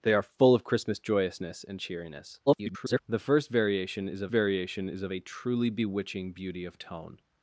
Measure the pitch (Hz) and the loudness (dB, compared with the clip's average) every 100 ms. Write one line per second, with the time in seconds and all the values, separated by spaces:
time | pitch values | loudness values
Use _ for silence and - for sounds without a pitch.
0 | 113 107 - _ 131 120 - 117 - 104 | 4 2 0 _ 8 8 4 -2 0 -6
1 | - 101 92 - 85 - - 95 - 85 | 0 2 2 -2 -10 -10 -12 -10 -8 -8
2 | 82 73 - - - - 107 92 123 127 | -10 -14 -16 -2 2 2 0 -6 -2 -2
3 | - 110 - 151 143 117 107 98 92 - | -2 -6 2 0 2 2 2 0 -2 -6
4 | 98 95 95 113 101 98 87 - 95 95 | -6 -6 -2 2 2 0 -2 -6 -6 -6
5 | 95 92 - - 123 120 117 107 107 98 | -6 -8 -10 -8 -4 0 0 0 -2 -2
6 | 95 101 92 90 95 90 87 - - 85 | -6 -8 -8 -8 -8 -8 -10 -12 -14 -12
7 | 80 - _ _ | -14 -18 _ _